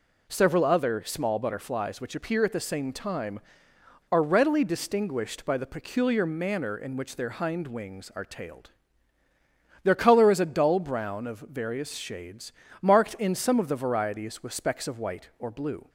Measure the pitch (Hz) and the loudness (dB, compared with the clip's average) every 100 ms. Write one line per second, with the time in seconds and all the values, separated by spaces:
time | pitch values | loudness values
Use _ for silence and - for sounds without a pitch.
0 | _ _ _ - 190 175 143 170 131 110 | _ _ _ 2 4 6 4 4 2 -2
1 | - - 120 110 117 101 - 120 104 98 | -4 -4 -2 0 -2 -4 -6 -4 -4 -8
2 | 127 - - 226 214 170 - 156 135 - | -10 -10 -2 0 0 0 -4 -4 -6 -6
3 | 208 170 107 101 _ - _ _ - - | -6 -4 -6 -8 _ -20 _ _ -20 -20
4 | _ 170 151 190 285 302 202 170 - 202 | _ 2 4 4 4 2 0 -2 -4 -4
5 | 208 127 110 - - 135 131 165 - - | -2 -4 -4 -6 -4 -4 -4 -10 -6 0
6 | 247 226 165 160 180 202 117 104 135 131 | 2 2 0 -2 -2 -2 -4 -6 -6 -6
7 | 135 - 120 117 165 170 147 117 98 95 | -8 -6 -6 -4 -4 -4 -6 -8 -10 -12
8 | - - 95 - 87 69 - _ _ _ | -12 -12 -10 -10 -12 -14 -20 _ _ _
9 | _ _ _ _ _ _ _ - 190 185 | _ _ _ _ _ _ _ -2 2 6
10 | 233 233 214 185 170 156 151 185 151 123 | 8 10 8 6 2 4 4 4 0 -4
11 | 104 101 120 107 - 135 113 123 147 - | -4 -6 -8 -10 -10 -6 -6 -6 -8 -10
12 | - 95 87 110 - _ - - 185 208 | -10 -10 -12 -14 -18 _ -20 -2 6 6
13 | 214 - 196 185 - 247 156 135 127 117 | 6 -2 -2 0 2 0 0 -2 0 0
14 | 107 107 110 - 123 - 139 - - 117 | -2 -4 -10 -10 -10 -4 -4 -4 -8 -6
15 | 107 90 - _ 120 110 147 101 - | -6 -8 -14 _ -12 -6 -6 -6 -10